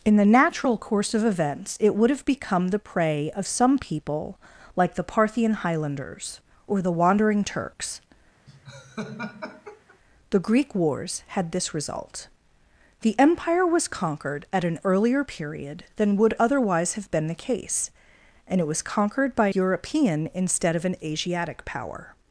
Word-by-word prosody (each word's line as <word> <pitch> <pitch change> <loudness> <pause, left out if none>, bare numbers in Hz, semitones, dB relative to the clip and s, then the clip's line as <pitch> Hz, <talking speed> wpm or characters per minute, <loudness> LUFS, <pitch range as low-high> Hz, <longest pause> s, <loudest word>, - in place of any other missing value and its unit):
In 215 -1 +6
the 205 -1 +6
natural 255 +1 +6
course 205 0 -1
of 220 -1 +2
events 180 -5 -1
it 210 -2 +4
would 230 +4 +4
have 280 -1 -2
become 185 - 0
the 210 - 0
prey 155 -6 -2
of 195 -2 -4
some 250 +8 +4
people 155 - -7 0.4
like 180 -1 +2
the 180 - -3
Parthian 220 +2 +1
highlanders 150 -7 -5 0.3
or 205 -2 -1
the 185 -1 0
wandering 200 +5 +4
Turks. - - -6 2.3
The 205 - +4
Greek 240 +9 +1
wars 170 -1 -2
had 185 -5 -4
this 180 -1 -3
result; 150 -2 -7 0.7
the 220 -3 +2
empire 335 +5 +5
was 340 -2 +2
conquered 145 -3 -5
at 190 -2 0
an 165 -3 -2
earlier 225 +9 +3
period 150 - -10
than 210 -2 +3
would 220 +2 +4
otherwise 215 -10 +2
have 210 -2 -10
been 155 -2 0
the 165 - -5
case, 245 +6 -2 0.6
and 185 - +1
it 165 - -1
was 155 +2 -1
conquered 240 +5 -1
by 220 -3 +4
European 185 - 0
instead 180 -2 +1
of 170 - -2
an 185 -1 -2
Asiatic 155 +1 -4
power. - - -10
195 Hz, 150 wpm, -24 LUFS, 165-225 Hz, 2.3 s, In